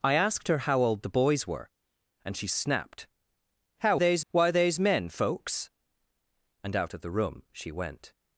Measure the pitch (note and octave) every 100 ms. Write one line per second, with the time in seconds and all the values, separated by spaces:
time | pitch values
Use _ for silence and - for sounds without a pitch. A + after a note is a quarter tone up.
0 | C#3 D3 G3+ - - D3+ D3 C3+ B2 G#2+
1 | G#2 B2+ C3+ D3 - C#2+ A1 _ _ _
2 | _ _ - G2+ G2+ - - B2+ A#1+ -
3 | - _ _ _ _ _ _ _ A3 F3+
4 | F3 F3 - F3 E3+ F3 F3 D#3+ G3+ D3+
5 | F2 - A2 F3+ - - - _ _ _
6 | _ _ _ _ _ _ G2+ G2 E2 E2+
7 | F2 G2 G2 - _ - D#2+ D#2+ E2+ -
8 | - _ _